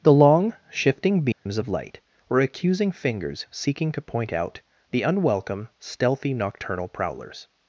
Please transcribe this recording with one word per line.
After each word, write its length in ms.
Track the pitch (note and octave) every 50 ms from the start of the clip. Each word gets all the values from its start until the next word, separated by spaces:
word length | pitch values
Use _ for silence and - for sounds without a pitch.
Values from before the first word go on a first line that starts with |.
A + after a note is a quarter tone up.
| -
The 100 | D#3+ C#3+
long, 400 | C#3+ D3 C#3+ D3+ E3+ F#3+ A3+ - _ _ _
shifting 500 | - - - C#3 C3+ - - F#3 G3+ F#3
beams 380 | D3 B2+ - _ _ G2+ G2+
of 100 | A2 G#2+
light 320 | G#2 F#2 D2+ A#1 - - - _ _ _ _ _ _
were 100 | B2 B2+
accusing 500 | C3+ C3 - - - F3 F#3 F#3 G#3 G3
fingers 560 | F3 - - C3+ A2+ G2+ E2+ C#2+ C#2+ - - _
seeking 420 | - - - C#3 C#3+ - D#3+ D#3+
to 100 | D3+ C#3+
point 300 | - - - A#2 A#2 G#2+
out 300 | F2 E2 E2+ - _ - _ _ _ _ _ _
the 100 | - B2
unwelcome, 680 | G2+ C#3 F3+ G3+ F3+ C#3 B2+ A#2 - - G2+ G2 A2 - _
stealthy 540 | _ - - - _ B2+ B2 C3+ - - C#3+
nocturnal 560 | C3 A#2+ G2+ G2+ - _ - - F#2+ F2+ F2+
prowlers. 640 | F#2 - - F#2+ E2 C2 C2 B1 G1+ - - - _ _ _ _